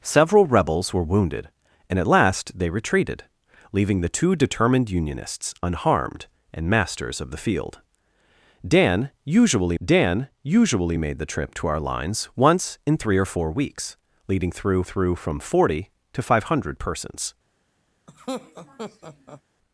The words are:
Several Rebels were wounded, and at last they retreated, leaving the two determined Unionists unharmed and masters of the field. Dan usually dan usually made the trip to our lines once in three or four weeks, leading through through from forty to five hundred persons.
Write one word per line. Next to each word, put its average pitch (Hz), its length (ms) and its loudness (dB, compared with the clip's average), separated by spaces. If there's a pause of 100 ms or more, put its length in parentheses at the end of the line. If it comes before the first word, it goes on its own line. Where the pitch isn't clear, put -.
Several 170 440 4
Rebels 92 480 2
were 90 80 2
wounded, 80 460 0 (380)
and 92 120 0
at 87 80 0
last 131 500 2
they 87 140 0
retreated, 110 540 -2 (460)
leaving 98 300 2
the 85 80 -2
two 180 260 2
determined 127 540 2
Unionists 78 720 -4
unharmed 90 640 -2 (260)
and 82 180 -6
masters 87 520 -2
of 67 80 -10
the 73 140 -12
field. 65 380 -4 (880)
Dan 123 440 2 (140)
usually 131 600 2
dan 131 460 2 (140)
usually 123 540 2
made 76 220 -2
the 80 80 -6
trip - 280 -6
to - 120 -6
our 78 140 0
lines 69 560 -6
once 156 500 2
in 151 100 2
three 101 220 0
or 95 80 2
four 82 240 -4
weeks, - 480 -6 (300)
leading 90 220 0
through 92 320 0
through 90 340 0
from 73 240 -6
forty 113 520 0 (220)
to 131 80 -6
five 113 220 2
hundred 113 360 -4
persons. - 540 -8 (2500)